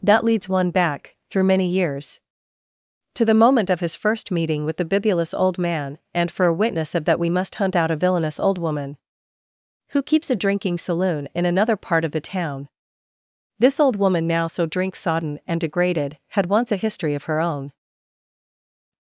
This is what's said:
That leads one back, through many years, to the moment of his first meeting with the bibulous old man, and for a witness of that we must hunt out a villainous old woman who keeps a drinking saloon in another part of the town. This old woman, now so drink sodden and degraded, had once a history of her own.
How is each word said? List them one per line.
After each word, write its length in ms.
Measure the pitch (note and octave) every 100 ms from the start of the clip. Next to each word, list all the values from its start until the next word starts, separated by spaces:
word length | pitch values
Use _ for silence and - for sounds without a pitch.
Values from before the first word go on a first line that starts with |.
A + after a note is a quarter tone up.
That 200 | F#3+ G#3+
leads 260 | A3+ A3+ -
one 220 | F#3+ F3+
back, 440 | F3+ E3+ C#3+ - _ _
through 140 | F#3+
many 240 | F#3+ F#3+ F#3
years, 520 | F#3 E3+ C#3 - - _ _ _ _ _ _ _ _ _
to 100 | -
the 120 | A3
moment 340 | A3 A#3 C4+ F#3+
of 120 | F3
his 140 | E3+
first 360 | - G#3+ A3 -
meeting 340 | F3 D#3+ D3+
with 120 | D3+ D#3
the 80 |
bibulous 460 | E3 G3 G#3 F3 E3
old 260 | - F#3 F3+
man, 400 | F3 E3 C#3 C#3+ _
and 200 | F3 E3+
for 160 | - F3+
a 60 |
witness 420 | E3 A3+ E3 D#3
of 100 | E3+
that 140 | D3+ D3+
we 100 | E3+
must 260 | F3 F#3+
hunt 200 | - F#3+
out 160 | F3+ D#3+
a 40 |
villainous 440 | D#3 F3+ F3+ D#3+ -
old 180 | F#3+ F#3
woman 400 | E3 D3+ C#3 C#3+ _ _ _ _ _ _ _ _ _
who 120 | C#4
keeps 300 | - D#4 -
a 40 |
drinking 440 | A3+ G3 G3 F#3 F3
saloon 480 | - E3+ F#3+ D3+ C#3+
in 100 | E3+
another 300 | F3 F3 A3+
part 280 | G#3+ - E3
of 100 | D#3+
the 80 | D3+
town. 460 | - F#3+ E3 C#3 C#3+ _ _ _ _ _ _ _ _ _
This 200 | B3 C#4
old 160 | C#4+
woman, 300 | G3+ G3 F3
now 220 | E3 E3
so 200 | E3 -
drink 300 | E3 F#3 F#3+
sodden 440 | - F3+ E3 D#3 D3
and 140 | - E3+
degraded, 580 | D#3+ F3 F3+ E3 C#3+ D3+ _
had 160 | -
once 260 | F3 G#3 A#3+
a 140 | F#3+
history 320 | A3 - D#3
of 80 | C#3+
her 180 | - D#3
own. 300 | E3+ D3 C#3 _ _ _ _ _ _ _ _ _ _ _ _ _